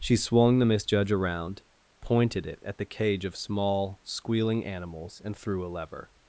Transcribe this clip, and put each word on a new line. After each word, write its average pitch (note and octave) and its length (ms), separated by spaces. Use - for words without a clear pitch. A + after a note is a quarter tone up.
She - 140
swung A#2+ 420
the B2+ 80
misjudge G#2 480
around, F2+ 500
pointed A#2 460
it E2 200
at G2+ 120
the G2+ 80
cage G2+ 400
of F2+ 100
small, G2 680
squealing A2 640
animals, E2+ 580
and G2+ 140
threw F#2+ 280
a F2+ 40
lever. D#2+ 420